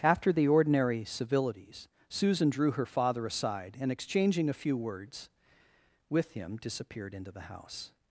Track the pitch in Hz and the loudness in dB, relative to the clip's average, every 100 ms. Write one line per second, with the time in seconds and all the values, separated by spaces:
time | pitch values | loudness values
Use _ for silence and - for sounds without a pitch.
0 | 151 180 196 165 143 151 156 139 123 113 | 4 4 2 4 6 6 6 4 2 -2
1 | 107 - 120 135 131 98 101 - - _ | -6 -8 0 0 0 -4 -16 -20 -20 _
2 | _ - 202 180 156 127 151 127 120 - | _ 0 2 4 2 4 0 0 -2 0
3 | 123 120 113 - 120 101 95 120 131 127 | 0 0 -4 -2 -4 -4 -10 -4 -4 -4
4 | - 196 196 170 151 135 151 131 113 92 | -2 2 2 2 0 0 -2 -2 -2 -6
5 | 104 - - _ _ _ _ _ _ _ | -12 -16 -18 _ _ _ _ _ _ _
6 | _ 156 160 113 87 113 117 - - 113 | _ -2 0 -8 -8 -8 -8 -8 -10 -10
7 | 98 98 95 95 90 92 - - - _ | -8 -10 -12 -12 -14 -14 -14 -14 -14 _
8 | _ | _